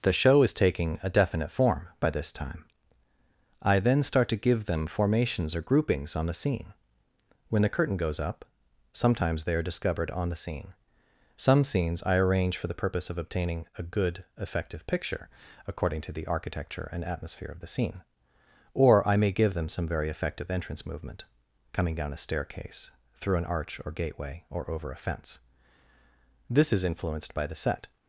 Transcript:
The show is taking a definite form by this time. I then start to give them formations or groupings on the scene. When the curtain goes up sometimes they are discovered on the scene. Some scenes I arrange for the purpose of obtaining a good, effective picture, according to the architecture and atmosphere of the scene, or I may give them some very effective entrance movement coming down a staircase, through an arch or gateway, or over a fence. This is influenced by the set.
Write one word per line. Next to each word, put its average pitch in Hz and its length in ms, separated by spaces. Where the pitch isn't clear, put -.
The 95 100
show 139 280
is 127 100
taking 87 520
a 95 80
definite 87 400
form 92 380
by 85 100
this 76 220
time. - 340
I 98 180
then 127 220
start 131 280
to 113 60
give 113 300
them 80 220
formations 104 680
or 85 60
groupings 82 540
on 82 100
the 85 80
scene. - 400
When 107 120
the 104 80
curtain 127 280
goes 80 220
up - 260
sometimes 82 500
they 87 120
are 82 80
discovered 85 480
on 90 160
the 87 80
scene. - 380
Some 139 260
scenes 85 400
I 92 140
arrange 92 400
for - 100
the 87 60
purpose - 360
of 87 80
obtaining 85 480
a 90 60
good, 87 420
effective - 480
picture, - 440
according 80 360
to - 100
the 82 160
architecture 80 640
and 85 140
atmosphere - 420
of 78 140
the - 60
scene, 101 340
or 113 340
I 101 80
may 104 140
give 101 240
them 82 140
some 85 200
very 78 220
effective 78 400
entrance 90 380
movement 80 380
coming 85 220
down 76 180
a 71 60
staircase, - 720
through 95 220
an 85 80
arch 82 400
or 80 60
gateway, 78 580
or 85 180
over 76 240
a - 40
fence. - 420
This 131 240
is 92 100
influenced 80 480
by 76 140
the 73 100
set. - 340